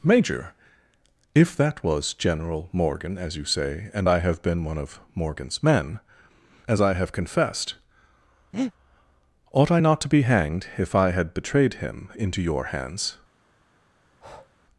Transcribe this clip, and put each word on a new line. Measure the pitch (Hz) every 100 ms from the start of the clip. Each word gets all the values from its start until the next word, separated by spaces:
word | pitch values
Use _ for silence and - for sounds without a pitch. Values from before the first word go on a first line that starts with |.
"Major, | 156 240 - 64 - _ _ _ _ _ _ _ _
if | 147 170 -
that | 147 -
was | 90 73 -
General | - 92 80 82 80 85
Morgan, | 90 80 76 80 95
as | 87
you | 78
say, | 73 - 69 76 104
and | 104 90
I | 87
have | 90 82
been | 95 85
one | 78 78
of | 69 - -
Morgan's | - 80 76 65 -
men, | 151 131 69 107 _ _ _ _ _ _ -
as | 104
I | 98
have | 90 90
confessed, | - 82 - 139 - - - _ _ _ _ _ _ _ 196 254 _ _ _ _ _ _ _ _
ought | 135 147
I | 170
not | 160 156
to | 139
be | 151
hanged | 123 113 76 85 - -
if | 92 98
I | 92
had | 90 82
betrayed | - - 143 131
him | - 60 57 - -
into | 101 98
your | 85 71
hands?" | - 69 65 92 - - _ _ _ _ _ _ _ _ _ _ - - - _ _